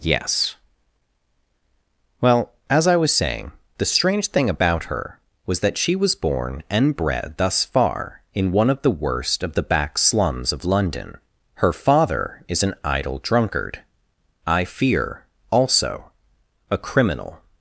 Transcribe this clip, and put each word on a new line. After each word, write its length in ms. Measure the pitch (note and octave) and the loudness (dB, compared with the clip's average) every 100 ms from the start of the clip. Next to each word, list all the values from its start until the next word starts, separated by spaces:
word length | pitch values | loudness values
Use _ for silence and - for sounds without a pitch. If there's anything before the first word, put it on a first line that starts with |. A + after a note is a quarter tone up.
Yes. 540 | E2 B1+ - - - - _ _ _ _ _ _ _ _ _ _ _ _ _ _ _ _ | 0 -2 -2 -4 -4 -8 _ _ _ _ _ _ _ _ _ _ _ _ _ _ _ _
Well, 340 | B2 A#2+ - _ _ | 2 2 0 _ _
as 180 | C#3+ E3+ | 2 4
I 80 | F3 | 2
was 180 | D#3 | 2
saying, 380 | - C#3 A#2 - - _ - | 0 -2 -4 -10 -18 _ -4
the 80 | - | -2
strange 420 | - F3+ G#3 - | 0 0 0 -2
thing 220 | F3 B2 | 0 0
about 360 | D#2+ F2 E2 - | 2 2 0 -4
her 340 | - - - _ _ - | -8 -8 -16 _ _ -4
was 140 | - | 0
that 180 | G2+ - | 0 0
she 180 | - F#3 | -2 0
was 200 | F#3+ - | 0 0
born 480 | E2 C2 B1 C#2 - | -2 -2 -4 -8 -2
and 260 | G#2 C#3+ C#3+ | 2 2 2
bred 400 | D#2+ B1 - - | -2 -2 -6 -2
thus 280 | F#2 - | -2 0
far 560 | - C3 G#2 - - - _ | 0 2 2 0 -10 -16 _
in 180 | G#2 F#2+ | -2 2
one 180 | F#2 A#2 | 2 2
of 120 | C3+ | 2
the 100 | C3+ | 0
worst 520 | E2+ D2 B1+ - - | 0 -2 -2 -4 -4
of 120 | F2 | -2
the 80 | D#2 | -4
back 340 | D2+ D#2+ D2 - | 0 -2 0 0
slums 560 | - A2 F2+ B1 B1 | 0 2 0 0 -4
of 120 | C#2 | -4
London, 500 | F2 G2 F#2+ A#1+ G1+ - _ _ _ | 0 2 0 -4 -12 -16 _ _ _
her 180 | - F#2 | 0 0
father 720 | - - D3 D#3+ C2 - - - | 2 2 4 2 -2 -4 -10 -6
is 160 | F2 | -2
an 120 | G2 - | -2 -2
idle 340 | - C#2 C2+ C2+ | -4 -2 -4 -8
drunkard. 600 | - A#2 A2 C#2 G1+ - _ _ _ _ _ _ | 0 0 2 -2 -8 -12 _ _ _ _ _ _
I 200 | - F2 | -2 -2
fear, 600 | F2+ - C3+ E2+ G#1+ - _ _ _ | -2 0 0 2 -2 -10 _ _ _
also, 600 | A#2 B2+ - - - - _ _ _ _ _ _ | 2 2 0 0 -8 -14 _ _ _ _ _ _
a 80 | B2 | -4
criminal." 640 | - C#3+ A2+ C2 G1+ - _ _ | 0 2 2 -2 -10 -16 _ _